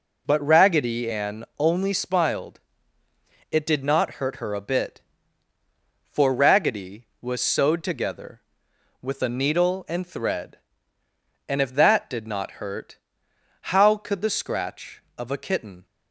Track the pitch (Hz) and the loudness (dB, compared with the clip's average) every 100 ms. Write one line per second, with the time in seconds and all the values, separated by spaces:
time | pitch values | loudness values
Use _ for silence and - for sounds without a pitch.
0 | _ _ - 147 147 156 196 160 123 117 | _ _ 0 0 6 6 6 4 0 -2
1 | 117 107 104 107 - - 160 175 196 196 | -4 -4 -4 -6 -14 0 0 2 -2 -4
2 | - 180 156 104 90 - _ _ _ _ | -2 0 0 -2 -8 -16 _ _ _ _
3 | _ _ _ _ _ 160 151 151 139 156 | _ _ _ _ _ -2 0 0 2 2
4 | 190 - 135 - 110 101 101 131 104 - | 0 -2 -4 -4 -4 -4 0 0 0 -8
5 | _ _ _ _ _ _ _ _ _ _ | _ _ _ _ _ _ _ _ _ _
6 | _ - 139 127 143 196 156 107 92 104 | _ 0 2 4 6 6 2 -4 -10 -14
7 | _ _ 117 127 - - 143 170 185 131 | _ _ -6 -4 -2 2 2 2 -4 -2
8 | 104 92 101 113 _ _ _ _ _ _ | -4 -4 -14 -16 _ _ _ _ _ _
9 | 127 135 123 123 139 156 180 190 - 175 | -8 -4 -2 0 0 2 0 -2 -4 -6
10 | 180 135 110 90 - - _ _ _ _ | -4 -4 -2 -2 -6 -18 _ _ _ _
11 | _ _ _ _ - 143 135 131 165 220 | _ _ _ _ -6 -2 -2 4 4 4
12 | - 117 110 104 95 - 104 101 - - | -2 -8 -4 -4 -6 -8 -8 -8 -10 -20
13 | _ _ _ _ _ _ - 185 208 214 | _ _ _ _ _ _ -2 4 6 4
14 | - 190 110 - - 104 92 - - - | -4 -4 -2 -4 -4 -4 -4 -8 -18 -18
15 | _ - 120 139 - 185 107 90 _ _ | _ -12 -8 -8 -4 -4 -4 -16 _ _
16 | _ | _